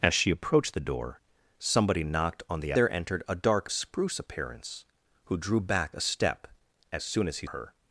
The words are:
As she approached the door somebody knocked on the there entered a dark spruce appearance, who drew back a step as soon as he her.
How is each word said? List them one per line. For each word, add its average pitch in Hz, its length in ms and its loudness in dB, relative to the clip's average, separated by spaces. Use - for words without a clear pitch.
As 85 100 6
she - 180 4
approached - 420 2
the 98 60 -2
door 65 420 -6
somebody 98 440 2
knocked 80 460 0
on 82 100 -4
the 73 140 -2
there 120 180 4
entered 87 380 -4
a 95 60 0
dark 104 360 2
spruce - 480 -4
appearance, - 680 -10
who 92 120 -2
drew 101 240 2
back 92 340 0
a - 80 -10
step - 460 0
as - 140 -4
soon 101 240 0
as 73 100 -6
he - 80 -8
her. - 280 -10